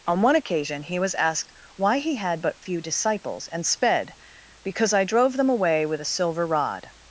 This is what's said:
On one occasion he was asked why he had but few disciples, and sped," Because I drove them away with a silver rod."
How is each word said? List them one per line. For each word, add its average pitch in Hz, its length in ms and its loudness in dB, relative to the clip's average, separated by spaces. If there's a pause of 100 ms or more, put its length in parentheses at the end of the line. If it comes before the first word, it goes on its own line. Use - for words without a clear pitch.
On 175 160 2
one 269 120 6
occasion 147 460 -2
he 170 160 -6
was 185 160 0
asked 160 380 -2 (240)
why 202 240 2
he 294 160 -2
had 180 260 -2
but 165 160 -2
few 175 240 -6
disciples, 160 680 -4
and 170 140 -6
sped," 160 500 0 (500)
Because 208 300 0
I 196 100 4
drove 247 340 2
them 269 120 2
away 170 360 2
with 151 160 -2
a 151 40 -10
silver 170 420 -2
rod." 135 420 -2 (200)